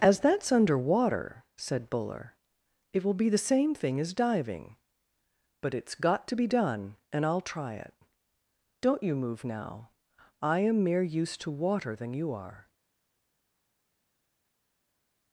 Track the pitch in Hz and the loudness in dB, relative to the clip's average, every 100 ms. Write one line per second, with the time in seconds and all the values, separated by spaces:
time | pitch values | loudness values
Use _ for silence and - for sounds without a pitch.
0 | 196 196 285 403 - 247 202 139 131 208 | 6 6 4 2 2 4 6 4 2 2
1 | 240 104 58 - _ - - 131 117 123 | 2 0 -4 -12 _ -14 -6 -6 -2 -4
2 | 104 98 117 _ _ _ _ _ _ 190 | -4 -8 -14 _ _ _ _ _ _ -2
3 | 190 190 226 202 - 269 302 294 135 131 | -2 0 2 2 2 2 2 0 0 0
4 | 165 185 240 208 117 85 - 110 _ _ | -2 0 0 0 -2 -6 -10 -20 _ _
5 | _ _ _ _ _ _ 143 123 - - | _ _ _ _ _ _ -6 -4 -8 0
6 | 165 202 - 233 240 240 185 107 98 107 | 0 0 -2 -2 0 2 2 -2 -6 -14
7 | _ 147 156 180 - 160 131 107 - _ | _ -2 0 -2 -4 -8 -8 -10 -14 _
8 | _ _ _ _ _ _ _ _ 254 285 | _ _ _ _ _ _ _ _ 2 2
9 | 196 139 123 113 123 110 - 107 117 _ | 0 0 -2 -4 -6 -6 -8 -12 -16 _
10 | _ _ - _ 151 170 214 226 185 180 | _ _ -20 _ 0 2 2 2 2 2
11 | 180 160 165 - 165 143 175 202 123 110 | 0 0 -2 -4 -8 -2 -2 -2 -4 -6
12 | 120 131 165 110 92 - _ _ _ _ | -6 -4 -4 -6 -10 -16 _ _ _ _
13 | _ _ _ _ _ _ _ _ _ _ | _ _ _ _ _ _ _ _ _ _
14 | _ _ _ _ _ _ _ _ _ _ | _ _ _ _ _ _ _ _ _ _
15 | _ _ _ | _ _ _